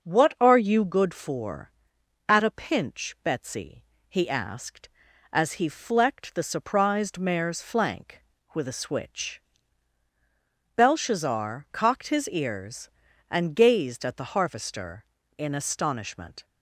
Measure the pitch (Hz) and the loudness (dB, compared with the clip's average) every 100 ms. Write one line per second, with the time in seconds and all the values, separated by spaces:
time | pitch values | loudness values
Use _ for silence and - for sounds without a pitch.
0 | 170 196 302 - 247 247 202 214 196 190 | 0 4 4 6 6 6 6 2 2 2
1 | 190 - - 131 107 71 - _ _ _ | 0 -2 -8 -6 -6 -8 -12 _ _ _
2 | _ _ - 214 220 - - 294 131 - | _ _ 4 4 4 -4 -2 -2 -2 -6
3 | - - 170 127 - 113 78 - _ _ | -12 -6 -4 -4 -6 -10 -10 -18 _ _
4 | _ 190 170 131 104 104 - - - _ | _ -2 0 -2 -4 -10 -14 -18 -20 _
5 | _ _ _ - 208 - 165 - - 233 | _ _ _ 0 0 -2 -4 -6 0 2
6 | 247 - - - - 160 - 202 202 202 | 2 0 -8 -6 -4 -6 0 2 2 0
7 | 202 - 185 170 170 170 - 233 180 92 | -4 -4 -2 -2 -2 -6 -4 -2 -2 -4
8 | - - _ _ _ 165 131 - - 139 | -16 -20 _ _ _ -6 -6 -8 -6 -6
9 | - - - - _ _ _ _ _ _ | -6 -10 -10 -10 _ _ _ _ _ _
10 | _ _ _ _ _ _ _ - 247 311 | _ _ _ _ _ _ _ 4 4 4
11 | - 196 147 110 107 123 - - 220 254 | -2 -2 0 -2 -4 -8 -12 0 0 0
12 | - 302 277 170 135 101 98 - - _ | -2 -2 -2 -4 -4 -6 -10 -14 -18 _
13 | _ _ _ 175 170 147 233 226 131 120 | _ _ _ -2 -2 6 6 6 -2 -4
14 | 127 - 131 202 175 110 - 110 90 92 | -6 -6 -4 -2 -2 -4 -10 -10 -10 -12
15 | _ _ _ - 147 143 - - 160 120 | _ _ _ -8 -6 -4 -6 -2 -2 -2
16 | 101 - 85 - _ _ | -8 -14 -16 -18 _ _